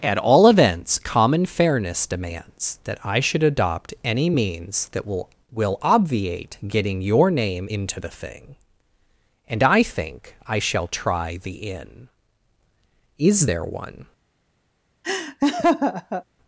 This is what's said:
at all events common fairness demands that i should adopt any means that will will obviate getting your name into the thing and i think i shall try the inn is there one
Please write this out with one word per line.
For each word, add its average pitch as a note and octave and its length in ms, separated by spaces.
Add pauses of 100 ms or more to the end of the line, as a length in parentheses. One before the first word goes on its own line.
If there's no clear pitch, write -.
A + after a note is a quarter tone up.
at G2+ 140
all C#3+ 300
events B2+ 500
common C#3 480
fairness B2+ 600
demands - 800
that G#2+ 180
i G2+ 160
should D#3 240
adopt G#2+ 500 (100)
any C3 280
means G2 640
that - 140
will F#2+ 240 (220)
will G#2 300
obviate C#3 760 (100)
getting G2+ 360
your A#2 280
name G2+ 400
into G2+ 320
the - 100
thing - 460 (920)
and A2+ 160
i G3 200
think - 540 (100)
i A2+ 120
shall F2 280
try E2+ 520
the F#2+ 320
inn E2+ 380 (1080)
is F#3 300
there E2+ 200
one F2 420 (2500)